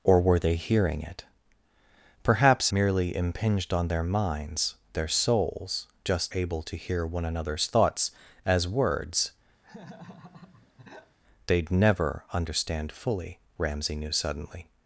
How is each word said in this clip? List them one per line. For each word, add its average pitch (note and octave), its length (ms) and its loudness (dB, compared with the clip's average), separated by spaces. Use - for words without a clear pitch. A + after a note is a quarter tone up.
Or F2+ 160 8
were F2+ 200 4
they E2 160 2
hearing E2 480 0
it? - 220 -14
Perhaps B2 480 4
merely G2 420 2
impinged F2+ 580 0
on F2 160 0
their E2 140 0
minds, E2 760 -2
their E2 140 -2
souls, - 800 -2
just - 300 -2
able E2+ 300 -4
to - 140 -10
hear E2+ 300 -4
one E2+ 200 -4
another's D#2+ 420 -4
thoughts - 440 2
as F2+ 220 2
words... F2+ 640 -2
They'd F2 220 2
never F#2 600 2
understand D#2+ 580 -4
fully, E2+ 480 -6
Ramsey D2+ 380 -4
knew D2+ 160 -6
suddenly. D#2 560 -6